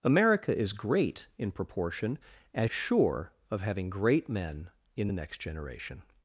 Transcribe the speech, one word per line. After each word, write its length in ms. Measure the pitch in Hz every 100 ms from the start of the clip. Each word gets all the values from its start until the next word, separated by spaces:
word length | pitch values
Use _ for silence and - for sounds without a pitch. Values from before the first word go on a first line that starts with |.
America 520 | 127 156 220 208 -
is 180 | - 101
great 540 | 104 107 175 117 - - -
in 140 | 107
proportion 640 | - 92 - 85 - 110 131 - - _
as 180 | - 117
sure 640 | - - 240 104 65 87 _ _
of 100 | 104
having 280 | 101 98 92
great 400 | 95 110 151 -
men 420 | 107 82 76 87 _ _ -
in 120 | 101
the 60 |
next 280 | 92 76 -
generation. 640 | 95 80 71 60 - - - _